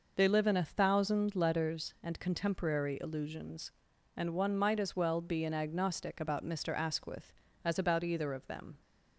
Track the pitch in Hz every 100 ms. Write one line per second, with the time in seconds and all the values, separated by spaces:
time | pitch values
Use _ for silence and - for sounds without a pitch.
0 | _ - 196 208 208 190 160 - 196 196
1 | 202 214 208 196 165 165 160 160 - -
2 | 170 165 180 175 202 190 170 147 143 139
3 | 151 156 151 156 156 160 - _ _ _
4 | _ - 170 170 196 202 202 214 196 -
5 | 170 165 170 165 160 156 156 170 190 175
6 | 151 - 156 147 - 160 - - 160 -
7 | - 87 - - - _ 170 165 175 170
8 | 170 165 147 131 - - - 139 _ _
9 | _